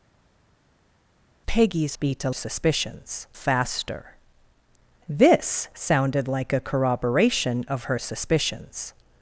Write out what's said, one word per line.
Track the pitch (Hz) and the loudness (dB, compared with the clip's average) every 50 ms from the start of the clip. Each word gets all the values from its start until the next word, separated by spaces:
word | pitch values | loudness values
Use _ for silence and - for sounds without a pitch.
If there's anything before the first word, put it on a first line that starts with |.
| _ _ _ _ _ _ _ _ _ _ _ _ _ _ _ _ _ _ _ _ _ _ _ _ _ _ _ _ _ | _ _ _ _ _ _ _ _ _ _ _ _ _ _ _ _ _ _ _ _ _ _ _ _ _ _ _ _ _
Peggy's | - - 226 226 196 175 165 156 143 - - | 0 4 4 4 4 2 0 -2 -2 -2 -2
beat | 156 139 131 - - | -2 -2 -2 -2 -4
a | 135 | -4
suspicions | 127 - - - - - - 160 147 - - 113 110 - - - - - - _ - | -4 -4 -8 -10 -8 0 0 0 0 0 -4 -6 -8 -16 -14 -14 -14 -14 -14 _ -20
faster. | - - 143 131 123 123 - - - - - 92 78 - - - _ _ _ _ _ _ _ _ _ _ _ _ _ _ _ _ _ _ | -6 -2 0 2 2 0 -2 -4 -8 -6 -8 -10 -10 -12 -18 -20 _ _ _ _ _ _ _ _ _ _ _ _ _ _ _ _ _ _
This | - 147 147 240 339 359 - - - - - - - - | -10 4 6 8 8 8 6 2 -6 -6 -8 -8 -10 -14
sounded | - - - 165 135 135 135 131 143 131 | -14 -2 0 2 2 2 2 0 0 -2
like | 135 131 135 131 - | 0 -4 -4 -2 -2
a | 139 127 | -2 -2
corroboration | - - - 135 131 127 123 117 - 120 120 147 214 247 - - - 131 120 123 123 | -2 -2 -2 0 2 2 0 0 0 0 2 4 4 4 2 0 -2 -2 -2 -2 -2
of | - 139 123 - | -4 -6 -6 -4
her | - 131 | -4 -4
suspicions. | 117 - - 110 - - - 160 151 - - - - - - - - - - _ _ _ _ _ _ | -4 -4 -8 -8 -10 -2 0 0 0 0 -2 -6 -8 -16 -16 -14 -14 -14 -14 _ _ _ _ _ _